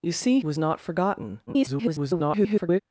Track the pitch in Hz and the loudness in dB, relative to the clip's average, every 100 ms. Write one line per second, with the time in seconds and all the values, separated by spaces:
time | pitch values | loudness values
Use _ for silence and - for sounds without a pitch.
0 | 170 170 254 262 156 151 156 - - 165 | -4 -2 2 2 2 0 0 -2 -4 -2
1 | 190 - 113 98 - 269 269 139 233 147 | -2 -2 -8 -12 -2 0 0 0 -2 -2
2 | 139 175 147 208 208 208 170 185 _ | -2 0 0 2 2 2 2 0 _